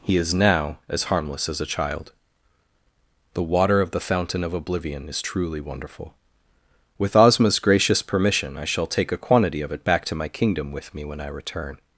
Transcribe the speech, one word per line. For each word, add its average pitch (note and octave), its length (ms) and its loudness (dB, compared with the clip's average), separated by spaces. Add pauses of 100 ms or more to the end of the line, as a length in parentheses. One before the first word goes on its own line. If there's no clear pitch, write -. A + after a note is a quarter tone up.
"He F#2 140 2
is E2+ 160 0
now F2 460 2 (100)
as D2 160 -2
harmless D2+ 420 -2
as D#2 140 -6
a E2+ 100 -6
child. D2 400 -4 (1200)
The F#2 100 -2
water F#2 380 4
of F2+ 100 -2
the F2 80 -2
Fountain F2+ 440 -2
of E2+ 100 -4
Oblivion D#2 540 -6
is D#2 140 -8
truly E2 420 -4
wonderful. - 540 -12 (840)
With G2 180 -2
Ozma's A2+ 440 6
gracious G2 420 4
permission F#2 560 -2
I D2+ 80 -8
shall - 220 -4
take - 240 -2
a F2 60 -2
quantity F2+ 440 4
of D2 100 -6
it - 140 -10
back F2 200 2
to - 100 -6
my D#2 140 -6
kingdom D#2 420 -2
with C#2+ 240 -12
me D2 100 -10
when D2 160 -8
I D2 60 -8
return." C#2+ 520 -10 (180)